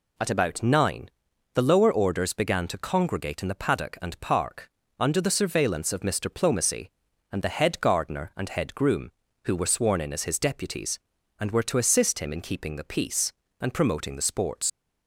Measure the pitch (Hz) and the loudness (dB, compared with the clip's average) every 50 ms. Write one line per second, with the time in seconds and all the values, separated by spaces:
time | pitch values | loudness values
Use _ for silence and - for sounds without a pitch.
0 | _ _ _ _ 113 - 110 98 92 85 - - - 117 139 156 139 98 64 58 | _ _ _ _ -2 0 2 2 2 0 0 0 2 4 4 4 4 2 0 -4
1 | - - _ _ _ _ _ _ _ _ _ 127 127 131 170 190 214 220 - 107 | -12 -16 _ _ _ _ _ _ _ _ _ 2 4 6 6 6 6 6 6 4
2 | 101 92 87 90 92 90 - - 107 92 101 90 87 87 - - - - - 185 | 2 2 2 2 0 -2 0 -2 0 0 0 0 0 -4 -6 -10 -4 0 2 2
3 | 180 165 107 80 - 73 73 - - 92 98 _ - - 139 - 80 - - - | 2 2 0 -2 -4 -6 -6 -4 -4 -4 -4 _ 0 0 0 0 -2 -8 -8 -8
4 | - 87 - _ - - 147 107 73 58 - - - _ _ _ _ _ _ - | -8 -8 -8 _ -2 0 0 0 0 -2 -8 -16 -20 _ _ _ _ _ _ -2
5 | 120 139 151 185 175 196 - - 208 180 - 165 147 113 87 76 78 - - 92 | 0 0 2 2 0 0 0 0 0 2 2 2 2 2 0 0 -2 -4 -4 -2
6 | - 101 - - - 98 _ - - 170 120 87 76 - - 57 - - _ _ | -2 -2 -2 -2 -4 -6 _ 2 2 2 4 2 0 0 -2 -4 -10 -14 _ _
7 | _ _ _ _ _ _ - 101 - 92 - - 147 175 165 - - 127 95 82 | _ _ _ _ _ _ -6 -4 -4 -4 0 2 0 0 2 2 2 2 2 2
8 | 78 - 73 71 76 - _ - 98 - - 87 85 - - - 135 143 104 76 | 0 -2 -6 -8 -8 -10 _ -8 -8 -4 -4 -4 -4 -4 -2 0 2 2 2 0
9 | 60 - _ _ _ _ _ _ _ - 95 85 87 - - - 120 107 98 85 | -2 -10 _ _ _ _ _ _ _ -4 -2 0 0 -2 0 2 2 2 2 2
10 | 76 71 71 - - - 80 - - 143 135 - - - - 58 52 - - - | 0 -4 -6 -6 -4 -4 -2 0 -2 -2 -2 -4 -8 -8 -8 -8 -6 -6 -6 -8
11 | _ _ _ _ _ _ _ _ 107 104 101 117 113 - - 123 117 - - 247 | _ _ _ _ _ _ _ _ -6 0 0 0 0 2 0 0 2 4 4 4
12 | 240 - - - - 73 76 82 - - 98 - - 78 76 73 76 _ - - | 4 2 0 -4 -4 -6 -6 -6 -4 -6 -6 -6 -6 -8 -8 -8 -10 _ -4 -4
13 | - - - - - - _ _ _ _ _ _ - 127 - - 165 117 80 76 | -4 -2 -2 -2 -2 -2 _ _ _ _ _ _ -6 -4 0 0 2 2 0 -2
14 | - - 67 67 - - _ - 98 78 - _ - - _ _ _ _ _ _ | -4 -8 -6 -4 -4 -4 _ -2 -2 -2 -4 _ -6 -6 _ _ _ _ _ _
15 | _ | _